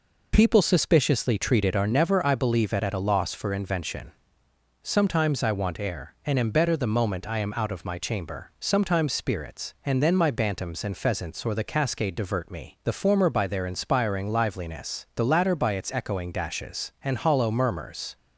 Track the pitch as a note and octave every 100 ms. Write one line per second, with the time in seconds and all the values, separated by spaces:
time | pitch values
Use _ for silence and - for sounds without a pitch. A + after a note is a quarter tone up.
0 | _ _ _ - A3 A3 - F3 - D#3+
1 | - C3+ - G#2+ - A#2 F#2+ G2 G#2 B2
2 | E3 F#3+ D3 C3 B2+ A#2 G#2 G2+ G2 G2
3 | G2+ G2+ F#2+ - G#2 G2 G2 F#2 E2+ D2+
4 | C#2 _ _ _ _ _ _ _ - G#3
5 | G3+ E3 D#3 C#3 A#2 G2+ F#2 E2+ G2+ E2
6 | C#2+ _ - C3+ A2+ A2+ E3+ D#3+ A#2+ A2
7 | A2+ F#2 - A2 G#2 G#2 G#2+ F#2+ F#2+ F2
8 | - G#2+ D#2+ C#2+ - _ - G3+ G3+ E3+
9 | D3+ - - F#2 C#2+ - - _ C#3+ C3
10 | D3+ F#3 D#3+ A2+ G#2+ G2 F2 E2 G2+ G2
11 | B2+ G#2+ E2+ - A#2 G#2+ - D3+ C#3 -
12 | G2+ F2 F#2+ F#2 - E2+ B1+ _ - -
13 | F#3+ G3+ F3+ A#2 G2 F#2+ F#2 F#2 - C3
14 | A2+ G2 G2 A2+ A2+ G2 E2+ D#2+ - -
15 | - - A#2 D#3+ F#3+ E3 A#2+ G2 - B2
16 | - F#2+ F2 F2+ D#2+ - A#1+ - - _
17 | C#3 C3 D#3+ C#3 A2+ A2+ B2+ F2 A#1 -
18 | - - _